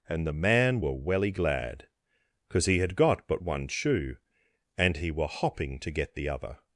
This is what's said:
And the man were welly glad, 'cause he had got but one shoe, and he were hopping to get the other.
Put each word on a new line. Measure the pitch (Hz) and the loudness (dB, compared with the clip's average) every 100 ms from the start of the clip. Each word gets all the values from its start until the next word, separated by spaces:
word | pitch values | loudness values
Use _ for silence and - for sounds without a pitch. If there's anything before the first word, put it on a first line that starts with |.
| - | -4
And | 82 | -2
the | 80 | -2
man | 76 95 117 127 123 | 0 4 4 4 2
were | 76 | 0
welly | 65 71 95 101 | -2 0 0 0
glad, | 95 82 67 60 - - _ _ _ _ _ _ | 2 0 0 -4 -10 -18 _ _ _ _ _ _
'cause | 92 | 0
he | 92 90 | 2 2
had | 90 | 2
got | 92 160 104 - | 4 4 4 0
but | 80 | -2
one | 87 71 67 | -2 -4 -4
shoe, | - 147 117 67 60 _ _ _ _ _ - | -4 0 0 -2 -8 _ _ _ _ _ 0
and | 90 78 | 0 2
he | 85 | -4
were | 78 76 | -2 -4
hopping | - 156 - 69 67 | -2 -4 -2 -6 -6
to | - | -6
get | 76 71 | -4 -4
the | - 71 | -4 -4
other. | 69 52 64 _ | -4 -8 -14 _